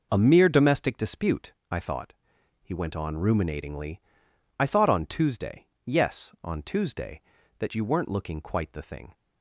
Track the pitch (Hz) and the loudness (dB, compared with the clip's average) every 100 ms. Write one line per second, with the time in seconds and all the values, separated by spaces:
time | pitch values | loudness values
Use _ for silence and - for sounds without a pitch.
0 | _ 101 117 170 185 143 143 143 - - | _ 4 8 8 8 6 6 4 -2 -2
1 | 110 - 202 110 - _ _ 87 - 64 | -6 -2 -2 -2 -6 _ _ -6 -4 -8
2 | - _ _ _ _ _ _ 85 82 78 | -8 _ _ _ _ _ _ -6 -4 -4
3 | 78 78 98 113 87 76 71 73 76 95 | -6 0 2 2 0 -4 -8 -8 -10 -10
4 | _ _ _ _ _ - 139 208 202 95 | _ _ _ _ _ -4 0 2 4 2
5 | 80 - 156 120 - 50 _ _ - 151 | -2 -2 -2 -2 -10 -12 _ _ -4 0
6 | 98 - - _ 90 80 - 196 180 - | 0 -4 -14 _ -8 -8 -4 -4 -4 -6
7 | 55 78 _ _ _ _ - 110 107 160 | -10 -14 _ _ _ _ -6 -4 -2 -2
8 | - 98 - 78 - 90 80 76 - - | -2 -4 -4 -10 -6 -6 -6 -12 -14 -16
9 | - _ _ _ | -16 _ _ _